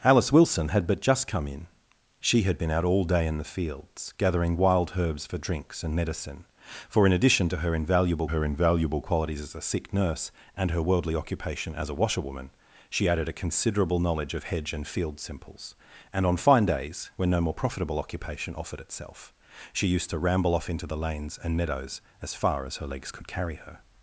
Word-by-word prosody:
Alice 130 -1 +7
Wilson 145 - +7
had 95 0 +2
but 100 - +2
just 135 0 +3
come 85 -9 -3
in. 70 +4 -10 0.5
She 120 - +4
had 95 -3 +1
been 80 -1 -2
out 80 +2 +1
all 95 +2 +3
day 85 -2 +2
in 80 -1 -2
the 75 - -5
fields, 80 0 -7
gathering 85 -3 +2
wild 90 -2 +4
herbs 80 -5 -2
for - - -5
drinks - - -6
and 80 -1 -3
medicine, 85 -2 -4 0.4
for 105 - +5
in 95 - +7
addition 95 -2 +5
to 90 - -2
her 85 0 -1
invaluable 85 0 +2
her 80 0 -1
invaluable 80 0 +2
qualities 80 -4 -2
as 75 - -10
a - - -11
sick - - -3
nurse 90 -5 0 0.3
and 95 -2 0
her 85 0 0
worldly 85 -1 +1
occupation 80 - -5
as - - -5
a - - -6
washerwoman, 70 -1 -2 0.4
she - - +1
added 85 -2 +1
a - - -6
considerable 95 -1 +1
knowledge 80 -5 -1
of - - -6
hedge 80 -2 -4
and 75 -1 -6
field 80 -4 -4
simples; - - -11 0.4
and 95 -1 0
on 90 0 +3
fine 125 +2 +7
days, 80 -6 -3
when 90 -1 +1
no 90 -1 +3
more 80 -2 0
profitable - - -3
occupation - - -7
offered - - -8
itself, - - -12 0.4
she - - +1
used 90 -1 +1
to 85 - -3
ramble 90 +1 +2
off 85 - -3
into 85 +1 -5
the 80 - -5
lanes 75 0 -5
and 85 -1 -2
meadows 70 -5 -3 0.2
as - - -6
far 70 -1 0
as 65 - -6
her - - -8
legs 70 -1 -8
could - - -16
carry 85 -4 -5
her. - - -18
85 Hz, 205 wpm, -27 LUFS, 80-90 Hz, 0.5 s, Alice